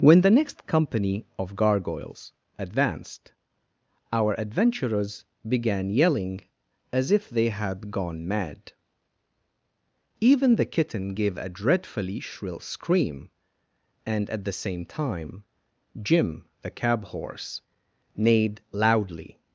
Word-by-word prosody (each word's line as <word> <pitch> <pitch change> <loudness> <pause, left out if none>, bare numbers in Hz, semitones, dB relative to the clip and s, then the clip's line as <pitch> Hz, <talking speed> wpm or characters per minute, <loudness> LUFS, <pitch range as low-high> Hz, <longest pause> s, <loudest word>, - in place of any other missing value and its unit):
When 160 +5 +11
the 195 +1 +6
next 290 +6 +3
company 110 -10 0
of 95 +1 -5
Gargoyles 100 -6 -1 0.3
advanced, - - -3 0.8
our 110 -2 +2
adventurers 110 - 0 0.2
began 110 -5 0
yelling 105 - +2 0.5
as 130 +6 0
if 210 0 +3
they 115 -2 +1
had 105 -1 -5
gone 85 -4 -4
mad. 95 -6 -4 1.5
Even 255 0 +7
the - - +3
kitten 100 - -2
gave 105 -3 -1
a 95 - -6
dreadfully 105 - -1
shrill - - -8
scream 165 - -1 0.8
and 105 -2 -1
at 105 -3 -4
the 100 - -3
same 90 -3 -5
time 95 - -5 0.6
Jim 105 - +2 0.2
the - - -7
cab 120 -3 0
horse - - -8 0.5
neighed 110 -1 +3
loudly. 105 -6 +1
105 Hz, 110 wpm, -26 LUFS, 95-130 Hz, 1.5 s, When